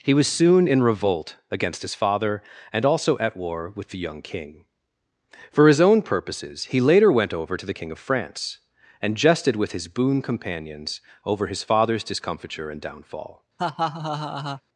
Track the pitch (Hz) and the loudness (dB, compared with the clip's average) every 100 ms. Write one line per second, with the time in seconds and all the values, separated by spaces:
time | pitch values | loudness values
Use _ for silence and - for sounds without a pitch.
0 | - 139 139 - 170 185 175 131 120 104 | 4 2 2 2 4 6 4 4 4 2
1 | 101 85 - - _ 98 92 - 95 - | 0 0 -6 -20 _ -4 -4 -4 -12 -2
2 | 101 101 107 104 - - - 110 135 156 | -2 0 -2 -4 -10 -20 -8 -2 0 2
3 | - 127 113 - 87 82 85 104 95 95 | 0 0 -2 -4 -6 -6 -8 -10 -12 -8
4 | 85 76 - 90 76 80 _ _ _ _ | -8 -10 -12 -12 -12 -18 _ _ _ _
5 | _ _ _ - - - 151 143 180 220 | _ _ _ -20 -4 6 8 8 6 6
6 | - 92 90 - 73 73 - 131 127 180 | 2 -4 -4 -10 -12 -12 -4 2 6 6
7 | 214 123 101 85 80 92 95 95 82 80 | 6 4 2 -4 -4 -6 -6 -8 -10 -12
8 | - 131 78 - - - _ _ _ _ | -4 -4 -4 -10 -12 -14 _ _ _ _
9 | 104 107 147 170 143 107 101 92 87 120 | -6 2 2 4 0 0 -4 -6 -8 -2
10 | 127 139 131 117 101 85 78 76 76 - | 0 0 -4 -8 -6 -10 -10 -12 -12 -12
11 | _ _ - 101 95 98 - 110 113 113 | _ _ -6 -4 -2 -6 0 2 2 0
12 | - 98 - 82 - - 78 76 78 76 | -4 -8 -8 -10 -12 -12 -10 -10 -12 -14
13 | - 78 76 - _ _ 175 143 160 160 | -14 -14 -14 -18 _ _ -8 -4 -6 -6
14 | 156 151 151 151 147 139 _ | -8 -8 -8 -10 -10 -12 _